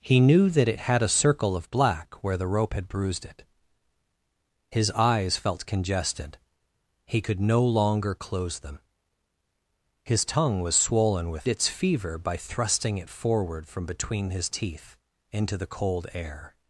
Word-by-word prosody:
He 130 Hz, -1 st, +6 dB
knew 165 Hz, +10 st, +8 dB
that 145 Hz, -8 st, +4 dB
it 115 Hz, +2 st, -2 dB
had 120 Hz, -1 st, +4 dB
a 105 Hz, -, +4 dB
circle 140 Hz, -10 st, +3 dB
of 85 Hz, -2 st, -8 dB
black -, -, +1 dB
where 95 Hz, -2 st, -1 dB
the 95 Hz, 0 st, -4 dB
rope 105 Hz, +3 st, 0 dB
had 100 Hz, -3 st, -6 dB
bruised 95 Hz, -3 st, -4 dB
it. -, -, -18 dB, 1.3 s
His 110 Hz, -3 st, +2 dB
eyes 110 Hz, -4 st, +2 dB
felt -, -, -4 dB
congested; 95 Hz, -3 st, -3 dB, 0.7 s
he 115 Hz, -, -1 dB
could 110 Hz, -4 st, -3 dB
no 115 Hz, +4 st, +3 dB
longer 105 Hz, -4 st, +1 dB
close 90 Hz, -3 st, -6 dB
them. 70 Hz, +1 st, -14 dB, 1.2 s
His 110 Hz, -6 st, +1 dB
tongue 150 Hz, -, +1 dB
was 85 Hz, -2 st, 0 dB
swollen 105 Hz, -6 st, +3 dB
with 80 Hz, -2 st, -8 dB
its -, -, +2 dB
fever 105 Hz, -, -2 dB
by 85 Hz, 0 st, -4 dB
thrusting 105 Hz, +2 st, -1 dB
it 85 Hz, -3 st, -12 dB
forward 90 Hz, -9 st, -3 dB
from 85 Hz, +1 st, -8 dB
between 95 Hz, +2 st, -4 dB
his 90 Hz, -2 st, -2 dB
teeth 85 Hz, -8 st, -7 dB, 0.3 s
into 105 Hz, -1 st, -3 dB
the 95 Hz, -, -8 dB
cold 90 Hz, -3 st, -4 dB
air. 75 Hz, -3 st, -11 dB
100 Hz, 160 wpm, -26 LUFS, 90-115 Hz, 1.3 s, knew